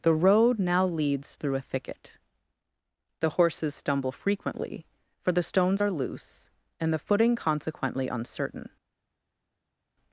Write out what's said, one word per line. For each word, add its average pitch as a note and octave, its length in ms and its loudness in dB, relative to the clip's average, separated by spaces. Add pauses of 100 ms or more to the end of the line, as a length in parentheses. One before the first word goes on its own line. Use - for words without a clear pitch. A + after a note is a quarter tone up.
The E3 120 4
road G#3+ 420 4
now F#3 300 2
leads D3 480 -2
through C#3+ 180 -2
a C3+ 80 -2
thicket. - 560 -8 (1000)
The D#3 180 0
horses D#3+ 380 2
stumble C3+ 380 -2
frequently, - 760 -6 (340)
for - 100 0
the F3 120 0
stones F#3+ 400 0
are G#3 100 0
loose, B2+ 640 -6 (300)
and D#3+ 120 0
the D#3 60 0
footing A#3 380 2
consequently D3+ 720 -4
uncertain. - 600 -6 (1400)